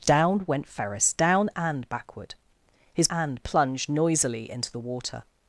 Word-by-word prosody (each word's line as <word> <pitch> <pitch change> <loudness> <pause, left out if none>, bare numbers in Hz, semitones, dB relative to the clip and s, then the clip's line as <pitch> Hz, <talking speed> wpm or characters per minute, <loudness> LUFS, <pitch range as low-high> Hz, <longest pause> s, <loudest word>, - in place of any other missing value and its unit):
Down 170 +6 +5
went 145 -1 -2
Ferris 100 +2 +2
down 185 +5 +4
and 155 -7 -3
backward. 120 0 -10 0.6
His 170 -2 +5
and 155 -7 -3
plunged 130 +1 0
noisily 145 -7 +1
into 120 -1 -5
the 120 - -9
water. 125 0 -7
145 Hz, 140 wpm, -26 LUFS, 125-165 Hz, 0.6 s, Down